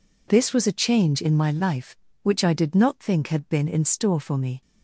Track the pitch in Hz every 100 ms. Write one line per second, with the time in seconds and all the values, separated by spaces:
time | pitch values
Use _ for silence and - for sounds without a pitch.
0 | _ _ _ 214 - 254 208 - - 240
1 | 170 139 160 156 151 151 190 135 - -
2 | _ _ 202 196 180 156 156 185 254 -
3 | - 170 139 156 - 151 147 160 151 -
4 | 214 165 - 139 131 131 _ _